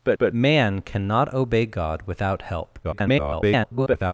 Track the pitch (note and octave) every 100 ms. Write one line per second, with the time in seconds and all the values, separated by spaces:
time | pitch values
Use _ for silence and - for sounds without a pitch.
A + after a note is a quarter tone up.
0 | - G#2 A2+ A#2 C3+ D#3 A2 G2 - G#2
1 | G2 A2+ C#3+ C3 B2 A2+ A2+ G2+ D#2+ D#2+
2 | - F2 G2 F#2+ - E2+ - - - -
3 | G#2 C3 D2 E2 G#2 A#2 G#2+ A#2+ C3+ B2
4 | F#2